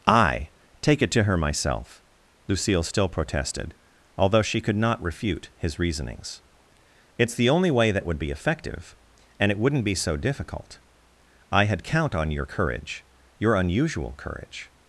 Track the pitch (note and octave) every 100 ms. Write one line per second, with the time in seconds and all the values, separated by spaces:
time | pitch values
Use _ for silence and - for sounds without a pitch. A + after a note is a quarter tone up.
0 | - A2+ F2 A#1+ D2 _ _ _ - D3+
1 | A2+ A#2+ G#2 F2+ D2 D2+ D2+ A1+ A1+ -
2 | _ _ _ _ - G2 - F2+ E2 -
3 | F#2+ E2+ D#2 D2+ - - - - _ _
4 | _ - F#2+ A2 G#2 A2+ - G#2 A2+ A2+
5 | F2 - A2 D#2 - _ E2+ D2+ F2 D2
6 | A#1+ A1+ - - _ _ _ _ _ _
7 | _ - A#2 - A#2+ E3 F#3 B2 A2+ F#2+
8 | - D2+ D#2 C#2 - E3 - - - -
9 | _ _ _ _ G2+ G#2 B2 C#3+ G#2 F#2
10 | - D2 C3 C#3+ - - - - _ _
11 | _ _ _ _ _ G2 G#2 G2 - D#3+
12 | D#3 E2 D#2 D2 C#2 - E2 A1+ - -
13 | _ _ _ _ G#2+ G2+ F#2 F#2+ D#3+ D3
14 | B1 - - - - - - _